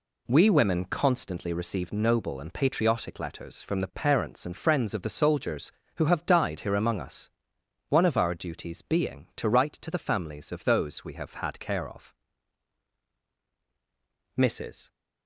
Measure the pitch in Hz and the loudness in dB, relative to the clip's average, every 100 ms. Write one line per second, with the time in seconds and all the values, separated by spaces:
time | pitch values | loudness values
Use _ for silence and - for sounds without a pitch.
0 | _ _ - 135 214 160 107 87 92 - | _ _ 2 6 6 6 4 2 0 0
1 | 135 123 - 90 87 85 87 95 87 104 | 2 2 -2 -6 -2 -2 -2 -2 -2 0
2 | 110 117 82 67 73 - 135 - 110 113 | 2 2 0 -6 -8 -2 -2 2 0 0
3 | - - 76 - 71 - - 95 92 - | -4 -8 -8 -8 -12 -12 -4 -2 -2 -2
4 | 147 135 73 - 90 87 - 147 110 104 | 2 2 0 -6 -8 -2 0 0 0 -2
5 | 107 - 151 151 90 73 - _ _ - | -4 2 2 2 -2 -6 -10 _ _ -2
6 | 151 170 - 175 104 78 104 101 113 104 | 0 2 4 2 2 -2 0 2 2 -2
7 | 67 - - _ _ _ _ _ _ 151 | -6 -8 -10 _ _ _ _ _ _ 4
8 | 180 123 87 87 87 80 82 82 - 175 | 4 2 0 -2 -6 -8 -8 -10 -2 0
9 | 131 71 - - 107 120 147 - - 170 | 0 -6 -14 -4 2 4 2 -4 -6 -6
10 | - 110 82 73 - 90 - 113 76 - | -2 -2 -2 -8 -8 -2 2 2 0 -6
11 | 80 73 73 - 78 - - 98 71 - | -8 -8 -10 -6 -6 -6 -4 -4 -4 -10
12 | - _ _ _ _ _ _ _ _ _ | -20 _ _ _ _ _ _ _ _ _
13 | _ _ _ _ _ _ _ _ _ _ | _ _ _ _ _ _ _ _ _ _
14 | _ _ _ - 127 - 60 - - _ | _ _ _ 2 2 2 -4 -6 -8 _
15 | _ _ | _ _